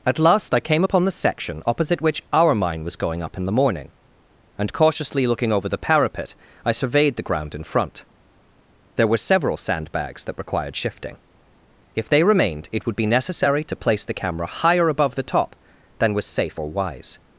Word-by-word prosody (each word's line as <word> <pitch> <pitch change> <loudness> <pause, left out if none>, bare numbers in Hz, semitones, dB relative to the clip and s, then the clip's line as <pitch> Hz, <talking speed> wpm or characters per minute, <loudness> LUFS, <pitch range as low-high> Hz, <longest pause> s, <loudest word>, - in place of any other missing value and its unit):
At 130 +4 +1
last 170 +6 +5
I - - +5
came 155 +2 +1
upon 185 -1 +2
the 195 - +1
section 85 - +1
opposite 160 +9 0
which 160 -1 0
our 165 -4 +5
mine 85 -6 -2
was 85 - -2
going 85 +1 -4
up 80 - -10
in 90 -1 -5
the 95 - -3
morning, 130 +2 0 0.7
and 105 0 -3
cautiously 155 -4 +2
looking 120 -1 0
over 100 -1 0
the - - -5
parapet - - +1 0.3
I 115 - +2
surveyed 135 +3 +2
the - - -6
ground 75 -4 -4
in 80 - -10
front. - - -3 0.9
There 115 - +3
were 115 +1 +2
several 190 - +3
sandbags 80 -4 -3
that - - -9
required - - -5
shifting. - - -5 0.8
If 110 0 -3
they 145 +1 +5
remained 105 - +2
it 110 +3 -4
would 115 -3 -3
be 110 -2 -1
necessary 140 +4 +2
to - - -5
place 105 -2 0
the - - -5
camera 85 -2 -4
higher 170 - +2
above 145 -3 0
the 135 - -3
top 130 - -1 0.4
than 110 -2 +1
was 105 - +1
safe - - +1
or 75 - -6
wise. 80 -4 -4
120 Hz, 195 wpm, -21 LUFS, 95-155 Hz, 0.9 s, last